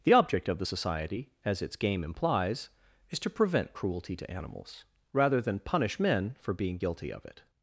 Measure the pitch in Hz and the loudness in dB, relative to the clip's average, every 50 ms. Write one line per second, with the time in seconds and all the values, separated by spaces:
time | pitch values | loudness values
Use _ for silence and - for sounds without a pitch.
0 | _ 165 233 254 180 - - 92 - - 90 85 95 - 95 - - 92 82 78 | _ 8 8 8 6 4 0 0 0 0 -2 0 -2 -4 -4 -2 -2 -2 -2 -2
1 | 78 78 92 113 139 _ _ _ _ 104 98 - 87 78 - - - 101 98 92 | -2 -4 -6 -6 -8 _ _ _ _ -2 -2 -2 -4 -8 -4 -2 0 0 0 0
2 | 82 80 87 - - 165 139 98 90 92 120 - - - _ _ _ _ _ _ | -2 -4 -4 -2 0 2 2 2 2 0 -2 -4 -6 -16 _ _ _ _ _ _
3 | _ _ - - - 202 - - 220 190 170 123 85 - - - - 98 87 87 | _ _ -10 -4 -4 -4 2 2 2 4 4 0 0 -2 -8 -4 -4 -2 -2 -4
4 | - - 92 - - - 92 90 76 - - 50 - - - - - _ _ _ | -4 -6 -8 -8 -8 -8 -8 -8 -8 -8 -10 -12 -14 -14 -18 -20 -20 _ _ _
5 | _ _ - 135 139 143 131 123 110 117 98 98 - - - 170 120 107 - - | _ _ 2 2 4 4 4 2 2 0 -2 -2 -2 0 0 2 2 0 0 0
6 | 190 196 135 98 92 107 135 - - - 95 87 101 92 90 90 92 90 85 - | 2 2 2 2 0 -2 -6 -6 -6 -6 -2 -2 -2 -2 -2 -2 -2 -2 -2 -4
7 | 80 65 50 - _ - - - - _ _ _ | -6 -8 -8 -10 _ -16 -18 -18 -20 _ _ _